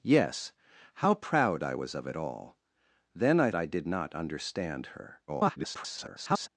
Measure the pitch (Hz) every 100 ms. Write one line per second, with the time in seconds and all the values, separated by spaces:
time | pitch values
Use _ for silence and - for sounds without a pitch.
0 | 117 147 76 - - _ _ - - -
1 | 196 208 - 156 117 80 71 65 65 73
2 | 65 71 76 57 50 _ _ _ _ _
3 | _ 85 123 165 127 87 82 90 80 92
4 | 78 78 80 76 - - 85 67 64 -
5 | - - - 71 - - - - - -
6 | - - - 196 -